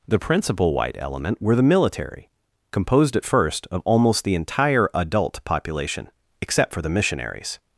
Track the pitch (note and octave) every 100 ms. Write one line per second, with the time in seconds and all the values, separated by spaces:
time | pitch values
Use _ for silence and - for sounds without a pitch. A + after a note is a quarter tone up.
0 | - G#2 - E3+ - F#2+ F2 C2 A#1+ -
1 | C#2 C2+ D#2 - G#2 A#2 C3+ F#3 C#3+ -
2 | C#2 - - _ _ _ _ G2+ F#2 C3
3 | D3+ A2 - C3 D#2+ - - F2+ - A#2
4 | A#2 A2 G2+ F2+ D#2+ - C#3+ C3 G2+ F2
5 | E2 G#2+ E2+ - - D#2 - D2+ C#2+ -
6 | - _ _ _ - - C3 - D#2 F#2
7 | G#2 C#2+ A#1 G1+ - - _